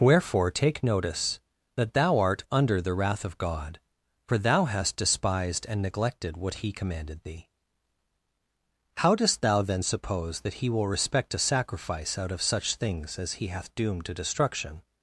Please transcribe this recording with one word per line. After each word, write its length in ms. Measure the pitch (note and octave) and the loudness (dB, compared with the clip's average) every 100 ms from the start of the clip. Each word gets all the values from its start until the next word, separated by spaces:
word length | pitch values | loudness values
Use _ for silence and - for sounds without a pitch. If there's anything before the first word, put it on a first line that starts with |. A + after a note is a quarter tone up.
Wherefore 480 | A#2+ E3+ - G2+ F2+ | 8 6 4 2 2
take 320 | - D3 D3 | 4 2 2
notice, 580 | B2 G2+ E2+ - - - _ _ _ | 2 2 0 -2 -4 -6 _ _ _
that 180 | - A2+ | -2 0
thou 260 | C3+ E3+ C#3 | 2 4 4
art 260 | F#2+ G2+ - | 4 2 0
under 280 | C3+ C#3 F#2+ | 2 4 2
the 120 | F2+ | 2
wrath 320 | F#2 G2 G#2 | 0 0 0
of 120 | G2 - | -6 -4
God, 440 | F2 D#2+ D2+ - _ _ _ _ - | -4 -4 -8 -12 _ _ _ _ -2
for 100 | A#2 | 2
thou 240 | A2 D#3+ | 4 4
hast 320 | D#3+ G#2 F#2+ | 2 0 -2
despised 720 | - G2+ - G2+ F#2+ F2+ E2+ - | -2 -2 0 0 0 -2 -4 -4
and 160 | G#2 | -2
neglected 540 | G2 G#2 A#2 - - F2 | -2 0 -2 -2 -8 -4
what 260 | F#2+ - | -6 -4
he 80 | G#2+ | -6
commanded 500 | - F#2+ E2 D2+ D#2 | -4 -4 -4 -8 -10
thee. 240 | - E2 - _ _ _ _ _ _ _ _ _ _ _ _ _ _ - | -12 -14 -18 _ _ _ _ _ _ _ _ _ _ _ _ _ _ 2
How 180 | E3+ G#3 | 4 6
dost 240 | A3 - | 2 2
thou 200 | A2+ G#2 | 2 4
then 220 | G2 F#2+ | 2 0
suppose 560 | F#2 - - F#2+ E2 - | 0 -4 -2 -4 -4 -4
that 220 | G#2 - | -6 -4
he 60 | B2 | -2
will 180 | A2+ G2+ | 0 0
respect 480 | G2 - C3+ - | 0 0 -2 -2
a 40 | F#2+ | -2
sacrifice 800 | - C3+ B2 G2 - E2 D#2+ - | 0 0 -2 -8 -6 -6 -6 -6
out 140 | F#2 | -4
of 100 | F#2 | -4
such 360 | - G#2 - - | -2 -2 -2 -4
things 420 | A2+ E2+ D#2 - | -2 -4 -6 -8
as 240 | F2 - | -8 -6
he 40 | G2+ | -6
hath 280 | F2+ - | -6 -8
doomed 300 | - A2 F2+ | -4 -2 -2
to 100 | - | -6
destruction? 680 | E2+ F2+ - C#3+ - D#2+ D#2 _ _ | -8 -6 0 0 -2 -10 -14 _ _